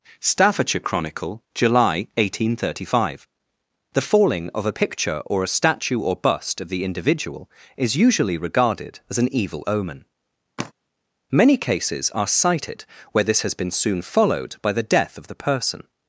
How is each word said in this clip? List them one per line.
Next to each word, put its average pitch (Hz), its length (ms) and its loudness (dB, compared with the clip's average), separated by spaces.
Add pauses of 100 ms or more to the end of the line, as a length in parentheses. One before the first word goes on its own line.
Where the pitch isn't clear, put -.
(180)
(Staffordshire - 640 2
Chronicle, 85 600 -4 (100)
July, 113 540 4 (100)
eighteen 113 380 0
thirty 92 360 -4
five). 95 360 0 (680)
The 139 80 2
falling 131 480 2
of 101 160 -6
a 104 80 0
picture 85 540 -4
or 95 180 0
a 92 100 -4
statue - 460 0
or 90 160 0
bust - 460 -2
of 87 80 -8
the 92 160 -2
individual 90 640 -2 (260)
is 123 220 -2
usually 147 400 4
regarded 85 720 -2
as 98 100 -2
an 120 140 4
evil 92 340 -2
omen. 92 380 -4 (1300)
Many 226 240 6
cases 85 540 -4
are 104 180 -4
cited - 560 -2 (300)
where 107 100 4
this 107 200 2
has 98 100 -2
been 90 180 -4
soon 92 300 -2
followed 87 600 0
by 104 120 0
the 113 100 0
death 123 340 0
of 76 100 -16
the - 80 -12
person. - 520 -4 (220)